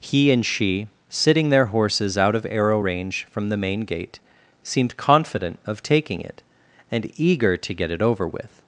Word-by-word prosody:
He 140 0 +4
and 120 -3 +3
she, 100 -1 -1 0.2
sitting 155 -1 +3
their 135 -2 +6
horses 105 -2 0
out 100 +2 +4
of 115 -1 -2
arrow 105 0 +2
range 95 -2 -3
from 105 -1 -4
the 105 - -1
main 100 +2 -3
gate 110 - -8 0.4
seemed 125 -3 -1
confident 145 - +2
of 105 0 -7
taking 150 0 +1
it - - -14 0.5
and 115 -1 -3
eager 160 - +2
to 100 - -7
get 85 -2 -4
it 85 - -5
over 115 +1 +1
with. - - -11
110 Hz, 180 wpm, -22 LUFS, 100-135 Hz, 0.5 s, their